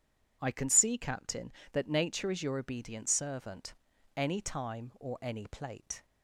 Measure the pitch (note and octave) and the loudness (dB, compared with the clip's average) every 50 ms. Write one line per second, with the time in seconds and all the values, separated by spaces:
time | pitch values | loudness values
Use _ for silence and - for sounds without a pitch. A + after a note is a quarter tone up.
0 | _ _ _ _ _ _ _ _ C#3 C3 - - C#3 E3+ - - - A3+ A#3+ B3 | _ _ _ _ _ _ _ _ -2 0 0 0 2 6 8 8 8 8 2 -2
1 | - D3+ B2+ - - - - A#2+ A#2+ B2 - - - - - C#3+ C3+ C#3+ D3+ D3+ | -2 -4 -4 -4 -4 -6 -6 -6 -6 -8 -14 -16 -20 0 0 0 2 4 4 4
2 | E3+ F3 - - - F#3+ F#3 F3 D#3+ C#3 C3+ C3+ B2+ - B2+ A#2+ A2+ - A2+ A2 | 4 4 0 -2 -2 0 -2 0 0 0 0 0 -2 -4 -6 -6 -6 -8 -10 -6
3 | G#2+ - - - C#3+ D3 C#3 B2+ - A2 F#2+ F#2 - - - _ _ _ _ _ | 0 2 2 2 2 -2 -4 -6 -6 -8 -10 -10 -12 -14 -16 _ _ _ _ _
4 | _ _ _ C#3+ C#3 C#3+ F3 G#3 - - - D3+ B2+ A#2 A2+ A#2 A#2 B2+ - - | _ _ _ 0 0 2 0 0 -2 -4 -4 -2 -4 -4 -4 -6 -8 -10 -12 -10
5 | - C3 B2 - - B2 A2+ A2 G2+ - - - D3 B2+ G#2+ - _ _ - - | -6 -6 -6 -4 -4 -4 -4 -4 -6 -8 -8 -8 -8 -10 -10 -12 _ _ -10 -10
6 | _ _ _ _ | _ _ _ _